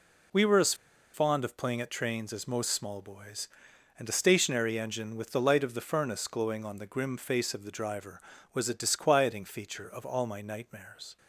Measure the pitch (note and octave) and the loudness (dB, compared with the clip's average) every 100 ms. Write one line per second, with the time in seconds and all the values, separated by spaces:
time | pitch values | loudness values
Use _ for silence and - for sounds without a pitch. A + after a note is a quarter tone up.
0 | _ _ _ F#3+ G#3 G3+ E3 - _ _ | _ _ _ 2 6 6 6 0 _ _
1 | _ - D3+ D3 C3 - B2+ A#2+ A#2+ - | _ 0 2 2 -2 -4 -4 -2 -4 -4
2 | A#2+ A2+ G#2+ G#2+ - B2 A#2 - G#2 G2+ | -2 -2 -6 -8 -2 -2 0 -2 -4 -10
3 | G2+ G2 G#2 G#2 - - - - _ - | -12 -18 -14 -12 -12 -14 -20 -20 _ -12
4 | A2+ - F#3 F#3 - B2 A2+ A2+ A2 A2 | -4 4 6 6 6 2 0 0 -2 -6
5 | A2 A2+ A2+ C3 B2+ C#3+ C3 A#2 - D#3+ | -6 -6 -2 2 6 6 4 -4 -2 -2
6 | C#3 G2+ - A#2+ A2 A2 G#2+ G2+ G#2 C3 | 0 -4 -4 -2 -2 -2 -6 -10 -8 -4
7 | C3+ B2+ - B2 A#2 G2+ G2+ - G#2+ G#2 | -4 -6 0 0 0 -6 -10 -6 -4 -4
8 | G2 F2+ - - - C3 A#2 A#2 A#2 - | -8 -16 -20 -20 -6 -4 -2 -2 -2 2
9 | - C#3 C3+ G#2 F#2+ - G2+ - G2+ A#2+ | 6 6 4 -2 -10 -12 -10 -12 -10 -12
10 | C3 B2+ A#2+ G#2 G#2 G#2+ A#2 G#2+ F#2+ - | -4 -2 -2 -6 -8 -10 -10 -16 -18 -18
11 | - - | -18 -18